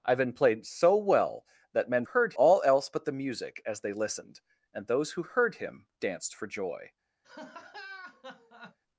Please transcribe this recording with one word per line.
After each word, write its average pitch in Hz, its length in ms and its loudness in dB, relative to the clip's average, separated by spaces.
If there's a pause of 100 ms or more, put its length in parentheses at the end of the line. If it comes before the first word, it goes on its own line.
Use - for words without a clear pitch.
Ivan 127 300 0
played 113 320 2
so 180 320 4
well 131 480 2 (280)
that 113 160 0
men 123 160 0
heard 233 340 -2
all 170 280 6
else 139 260 4
but - 160 -6
the 151 60 -4
music 135 540 -8
as 110 140 -6
they 104 120 -6
listened, 104 480 -6 (340)
and 104 120 -10
those 143 260 -2
who 170 120 -8
heard 233 320 0
him 69 320 -12 (120)
danced 92 360 -6
for 104 120 -10
joy. 69 440 -10 (2000)